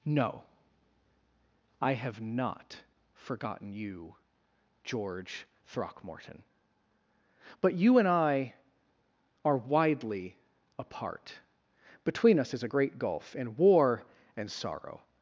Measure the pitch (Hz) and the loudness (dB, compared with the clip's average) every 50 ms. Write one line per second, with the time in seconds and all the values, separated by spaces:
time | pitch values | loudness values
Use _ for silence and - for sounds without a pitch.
0 | _ 151 151 147 123 107 - - - _ _ _ _ _ _ _ _ _ _ _ | _ 0 0 2 0 0 -4 -10 -18 _ _ _ _ _ _ _ _ _ _ _
1 | _ _ _ _ _ _ _ _ _ _ _ _ _ _ _ _ 120 131 135 113 | _ _ _ _ _ _ _ _ _ _ _ _ _ _ _ _ -2 -2 -2 -2
2 | 123 131 104 113 113 110 113 123 127 110 - - - _ - - - _ _ _ | -4 -8 -8 -8 -8 -6 -4 -4 -4 -4 -6 -8 -16 _ -20 -20 -20 _ _ _
3 | _ _ _ _ - - 127 113 - 110 - - - 101 101 107 107 101 92 85 | _ _ _ _ -10 -10 -8 -6 -6 -8 -8 -10 -12 -12 -10 -8 -10 -10 -10 -12
4 | 82 82 - _ _ _ _ _ _ _ _ _ _ _ _ _ _ - 131 117 | -14 -16 -20 _ _ _ _ _ _ _ _ _ _ _ _ _ _ -8 -6 -6
5 | 104 95 90 92 92 - - - - _ _ _ _ - - 127 95 - - - | -4 -6 -8 -10 -10 -12 -14 -16 -16 _ _ _ _ -10 -6 -6 -6 -6 -10 -14
6 | - - 80 - - - - - - _ _ _ _ _ _ _ _ _ _ _ | -14 -14 -14 -14 -16 -20 -20 -20 -20 _ _ _ _ _ _ _ _ _ _ _
7 | _ _ _ _ _ _ _ _ - - - _ - 185 - 175 185 240 254 247 | _ _ _ _ _ _ _ _ -20 -20 -6 _ 2 2 2 4 4 6 6 6
8 | 208 185 175 170 160 151 143 135 135 120 - _ _ _ _ _ _ _ _ _ | 6 6 4 4 4 2 2 0 -2 -4 -10 _ _ _ _ _ _ _ _ _
9 | _ _ _ _ _ _ _ _ _ 151 143 131 107 127 147 156 160 156 151 127 | _ _ _ _ _ _ _ _ _ 2 2 2 0 2 2 4 4 4 2 0
10 | 123 110 104 98 92 90 - _ _ _ _ _ _ _ _ - - _ - - | -2 -6 -6 -6 -8 -10 -14 _ _ _ _ _ _ _ _ -14 -14 _ -10 -8
11 | 117 90 - - _ - - - _ _ _ _ _ _ _ _ _ - - _ | -8 -8 -8 -10 _ -20 -20 -20 _ _ _ _ _ _ _ _ _ -20 -20 _
12 | _ 165 165 - - 233 208 156 123 - - 120 120 110 - 143 139 135 - 123 | _ -6 -2 6 6 8 8 6 4 0 -4 -6 -6 -2 2 0 0 0 -2 -4
13 | 127 101 85 78 - - - - 127 117 107 113 170 196 190 165 143 127 117 104 | -4 -4 -4 -4 -8 -10 -10 -10 -10 -8 -2 4 6 8 8 8 6 6 2 0
14 | - - - _ _ _ _ 117 104 101 - - - 98 76 - - 69 - - | -6 -18 -20 _ _ _ _ -10 -8 -8 -8 -8 -8 -8 -8 -8 -12 -14 -16 -16
15 | _ _ _ _ | _ _ _ _